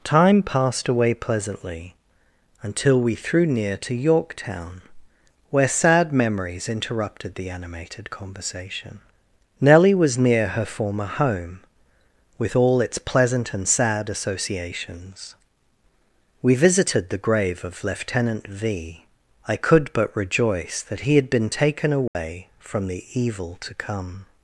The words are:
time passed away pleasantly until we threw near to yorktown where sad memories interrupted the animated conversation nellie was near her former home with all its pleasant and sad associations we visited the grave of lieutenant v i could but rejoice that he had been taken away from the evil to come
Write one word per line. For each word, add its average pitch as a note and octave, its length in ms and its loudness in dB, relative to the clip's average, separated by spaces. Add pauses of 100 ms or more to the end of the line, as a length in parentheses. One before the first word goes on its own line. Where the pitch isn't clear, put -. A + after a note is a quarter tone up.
time F#3 380 6
passed C3 460 0
away A#2+ 260 2
pleasantly F#2+ 800 -6 (680)
until B2+ 360 2
we A#2+ 160 0
threw E3+ 300 0
near G#2+ 320 0
to - 160 -8
yorktown A#2+ 880 -2 (720)
where C#3 160 4
sad E3 440 4
memories G2+ 560 -2
interrupted A2 680 -6
the F#2 140 -8
animated F2 600 -12
conversation F#2+ 920 -12 (580)
nellie D#3+ 340 8
was D#3 240 2
near A#2 320 4
her G#2+ 160 -2
former G#2 400 -4
home F#2 540 -2 (800)
with A2+ 160 -2
all B2+ 260 4
its - 160 -2
pleasant B2 560 0
and F#2+ 140 -4
sad G#2+ 420 0
associations F#2 1300 -8 (1040)
we B2+ 140 6
visited E3+ 540 2
the G2+ 100 -4
grave G2+ 440 0
of F2+ 200 -12
lieutenant A2+ 640 -4
v G2 580 -8 (400)
i G#2+ 100 -2
could D#3 380 2
but G#2+ 220 0
rejoice G2+ 680 -2
that - 200 -10
he C#3+ 140 2
had C3 140 4
been A2+ 220 2
taken D3 420 0
away F2+ 560 -4 (100)
from G2 300 -6
the F#2 240 -6
evil G2+ 460 -4
to - 160 -14
come F#2+ 520 -8 (180)